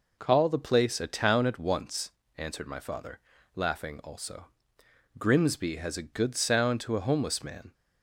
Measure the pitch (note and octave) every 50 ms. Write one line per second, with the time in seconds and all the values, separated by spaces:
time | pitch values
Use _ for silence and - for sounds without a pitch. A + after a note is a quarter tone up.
0 | _ _ _ _ - - B2+ C#3+ D#3+ E3 D#3+ D3 - - B2+ A#2+ A#2+ A#2 - -
1 | E2+ D#2+ - - A#2 G#2+ A2 A#2+ B2 B2+ B2 - D#2+ F2+ F#2 D#2+ D#2+ - - -
2 | - - _ _ _ _ _ - D#2+ D#2 - - - D2+ C#2 C2+ - - D2 -
3 | - - - - _ _ _ _ _ _ _ F#2 F#2 E2 E2+ - - D#2+ D2 C#2+
4 | - D#2 C#2+ - - - - - - _ _ _ _ _ _ _ _ _ _ _
5 | _ _ _ G2+ - G#2 B2 D#3+ E3+ C#3+ - - F#2+ E2+ D#2 D#2 E2 E2+ D#2 F2
6 | D#2+ D2+ _ - A2+ B2+ B2+ - - - A#2+ A2+ A#2+ B2 A#2+ A#2+ - - A#2 G#2
7 | F#2+ B2 D3 D#3 A#2 F#2+ - - - - - E2 - - _ _ _ _ _ _